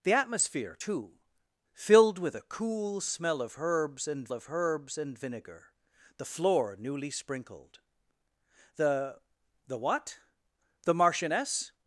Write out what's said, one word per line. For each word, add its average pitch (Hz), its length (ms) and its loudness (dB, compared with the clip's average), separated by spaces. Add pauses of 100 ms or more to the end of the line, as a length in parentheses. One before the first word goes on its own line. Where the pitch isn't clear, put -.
The 190 100 4
atmosphere, 226 640 0
too, 127 400 -4 (540)
filled 214 460 8
with 170 160 -2
a 107 80 -10
cool 208 580 -4
smell 165 400 -2
of 117 180 -6
herbs 156 480 -2
and 143 260 -6
of 120 180 -8
herbs 156 480 -2
and 143 220 -6
vinegar; 110 560 -10 (440)
the 147 80 -8
floor 156 520 0
newly 139 320 -6
sprinkled; 113 720 -10 (960)
the 139 440 0 (460)
the 127 120 -6
what? 175 420 -4 (640)
The 170 100 2
Marchioness? 175 760 0 (160)